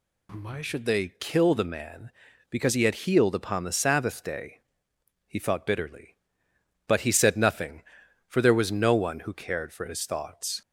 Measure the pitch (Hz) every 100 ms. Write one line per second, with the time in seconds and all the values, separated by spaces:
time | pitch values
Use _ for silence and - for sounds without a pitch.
0 | _ _ _ 104 104 135 151 139 117 107
1 | 92 _ - 160 170 127 90 80 76 -
2 | 113 _ - _ _ 120 135 123 113 -
3 | - 185 104 87 - 95 87 - 139 143
4 | 120 - - 76 73 - _ _ _ _
5 | _ _ _ 107 - 90 - 98 76 69
6 | - _ _ _ _ _ _ _ - 110
7 | 127 113 110 104 107 - 76 73 - -
8 | _ _ _ 131 123 113 98 104 113 117
9 | 87 80 107 - - 87 80 - 85 82
10 | - 82 76 - - - _